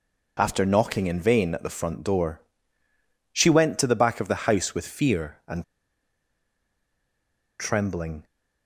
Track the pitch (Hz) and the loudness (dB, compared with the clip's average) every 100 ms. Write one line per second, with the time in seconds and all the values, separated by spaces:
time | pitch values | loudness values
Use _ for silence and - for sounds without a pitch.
0 | _ _ _ - 101 - 95 101 117 110 | _ _ _ -2 -2 0 4 4 2 -2
1 | 92 87 95 120 87 80 - - 85 - | -2 0 2 2 2 -4 -8 -6 -6 -4
2 | 101 98 82 82 _ _ _ _ _ _ | -2 0 0 -4 _ _ _ _ _ _
3 | _ _ _ - 175 156 156 - 127 110 | _ _ _ 2 4 6 4 0 0 2
4 | 117 - 98 98 - 104 - 85 - - | 2 0 -4 -2 0 0 0 -6 -8 -2
5 | 147 92 76 - - 175 - _ _ _ | 0 0 -4 -14 -10 -10 -10 _ _ _
6 | _ _ _ _ _ _ _ _ _ _ | _ _ _ _ _ _ _ _ _ _
7 | _ _ _ _ _ - - 107 101 90 | _ _ _ _ _ -14 -2 0 0 -4
8 | 82 76 - _ _ _ | -6 -8 -14 _ _ _